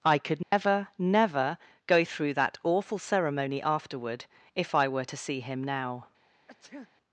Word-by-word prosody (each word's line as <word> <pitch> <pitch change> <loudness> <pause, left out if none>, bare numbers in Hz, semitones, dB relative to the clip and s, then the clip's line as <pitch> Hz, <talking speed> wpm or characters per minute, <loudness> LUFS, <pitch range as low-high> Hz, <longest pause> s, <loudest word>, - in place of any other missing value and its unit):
I 155 -2 +6
could 155 +4 -3
never, 200 +2 +2
never, 180 -7 +3 0.3
go 170 -2 +7
through 150 -4 -3
that 135 -1 +1
awful 195 +5 0
ceremony 140 -8 -1
afterward 135 -6 -3 0.3
if 180 -3 -2
I 140 -2 +6
were 130 -1 -3
to 145 - -10
see 140 0 -5
him 130 +1 -6
now. 130 -3 -5
150 Hz, 145 wpm, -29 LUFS, 135-180 Hz, 0.3 s, go